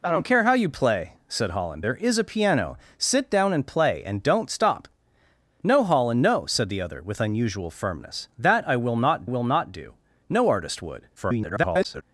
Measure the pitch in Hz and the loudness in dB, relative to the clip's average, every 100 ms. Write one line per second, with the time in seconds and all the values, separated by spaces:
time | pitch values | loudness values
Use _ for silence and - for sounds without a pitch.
0 | 180 160 131 247 220 254 190 - 127 101 | 0 -2 2 2 4 2 0 2 2 2
1 | 78 - _ - 101 92 87 78 104 127 | -4 -14 _ -4 -2 -2 -4 -4 -4 -2
2 | 226 226 - 214 208 143 82 - - _ | 0 0 -2 0 2 2 0 -8 -20 _
3 | - 254 262 202 196 165 131 165 151 85 | 0 0 2 2 2 0 0 2 2 0
4 | - 101 143 208 - - 214 127 - _ | -4 -2 2 2 0 0 0 0 -10 _
5 | _ _ _ _ _ _ 185 285 202 147 | _ _ _ _ _ _ 2 2 4 4
6 | 120 117 180 226 80 - 101 98 87 71 | 4 4 4 2 -2 -2 -2 -2 -6 -8
7 | 95 104 110 107 117 95 85 - 101 78 | -8 -2 -2 0 -2 -2 -8 -6 -6 -6
8 | - - - - 147 226 - 127 120 117 | -10 -14 -14 -2 2 2 0 0 0 0
9 | 131 160 92 123 120 151 147 82 65 - | 0 0 -4 -4 0 -2 -2 -12 -16 -20
10 | _ _ _ 208 233 104 80 - 85 62 | _ _ _ 2 2 2 -2 -8 -10 -12
11 | _ - 98 117 107 - - 85 - - | _ -6 -2 -2 -2 -2 0 0 -2 -8
12 | - | -14